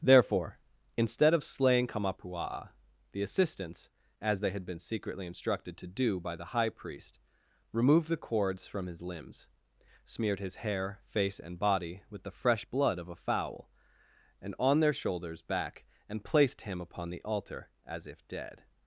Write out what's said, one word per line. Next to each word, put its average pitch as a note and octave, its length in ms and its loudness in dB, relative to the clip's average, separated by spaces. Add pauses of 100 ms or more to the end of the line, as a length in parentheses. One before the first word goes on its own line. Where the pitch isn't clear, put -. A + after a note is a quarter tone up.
Therefore, A2+ 560 6 (380)
instead D3+ 380 4
of D#3 100 0
slaying B2+ 440 2
Kamapuaa, F2+ 800 -4 (420)
the G2+ 100 -4
assistants, G2+ 680 -2 (320)
as G#2+ 180 2
they G2 120 2
had G2 120 -4
been F2 160 -6
secretly G2 460 -6
instructed F2+ 500 -4
to F2+ 120 -12
do G2 340 0
by E2+ 160 -6
the E2+ 140 -12
high A#2 180 2
priest, - 500 -12 (540)
removed D3 340 6
the C#3 100 0
cords G2 480 0
from F#2+ 200 -4
his E2+ 160 -8
limbs, E2 480 -10 (560)
smeared G#2 340 0
his F#2+ 160 -6
hair, G2+ 480 -4
face G2 340 0
and F2+ 220 -10
body F2 500 0
with G#2 140 -12
the F#2 80 -8
fresh A#2 320 0
blood B2 380 0
of E2+ 80 -8
a E2+ 80 -8
fowl, E2+ 540 -4 (680)
and G2 200 -8
on C#3 220 4
their D3+ 120 4
shoulders F2 480 -4
back F2 420 -4 (240)
and G#2+ 160 -6
placed - 380 2
him F#2 180 -6
upon F2 300 -8
the F2 140 -8
altar G2 460 -6 (140)
as E2 220 -10
if D2 220 -14
dead. B1+ 380 -10 (200)